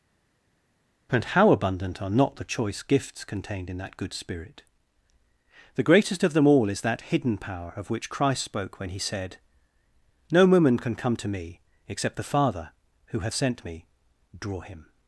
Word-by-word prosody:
And - - +2
how - - +6
abundant 95 0 0
are 95 0 -6
not 135 +6 +3
the - - -10
choice 105 -6 -4
gifts 140 -1 -1
contained 95 -2 -9
in 90 -1 -9
that 95 - -11
good - - -8
Spirit. 85 -3 -10 1.1
The - - 0
greatest 190 +3 +5
of 185 - +3
them 155 -3 +5
all 135 -8 +7
is 100 -1 -5
that 115 -1 -1
hidden 145 - -1
power 85 -3 -11
of 100 +3 -11
which 115 - -4
Christ 140 -3 0
spoke 100 -3 -8
when 95 -2 -8
He 100 - -10
said: 95 -1 -5 0.9
No 180 +3 +8
woman 165 -10 +6
can 115 -4 -4
come 120 -1 -2
to 105 - -7
Me 85 -3 -8 0.3
except - - -4
the - - -6
Father, 115 - -1 0.4
who - - -6
hath 115 -1 -5
sent 130 -1 -2
Me, 85 0 -13 0.5
draw 95 -3 -8
him. 80 -1 -17
105 Hz, 175 wpm, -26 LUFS, 95-140 Hz, 1.1 s, No